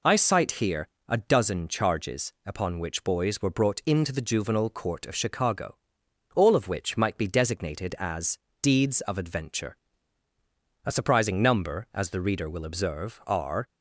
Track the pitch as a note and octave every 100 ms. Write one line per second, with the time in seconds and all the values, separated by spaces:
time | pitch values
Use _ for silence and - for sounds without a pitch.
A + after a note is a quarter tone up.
0 | D#3 G#3 - F#3 D#3+ - G#2 D#2 D#2 _
1 | - A#2 - C3+ G#2+ F2+ E2 - G2 E2
2 | - B1+ - _ - - F#2+ F2 E2 -
3 | - F2 F#2+ G#2 G2 - G#2 - - D3+
4 | D3 C3 A2+ A2 G#2 G#2+ A2 - F2+ E2
5 | - - A#2 - B2 G#2 - - _ _
6 | _ _ _ - G#3 F#3 F#2 F2 - -
7 | A2+ - G#2 B2 B2 A2 E2 D2+ F#2 F2+
8 | F#2 E2 E2+ - _ _ C#3 C3+ C#3 C3
9 | - G2 E2+ E2+ D#2 - C#2 - _ _
10 | _ _ _ _ _ _ _ _ - -
11 | - B2 G#2 F#2 B2 A#2 E2 D2+ A#2 -
12 | F#2+ F#2+ F#2 F#2 D#2+ E2 D#2+ E2+ F#2 D2+
13 | G#2 - - F#2+ C#2 E2+ A#2 _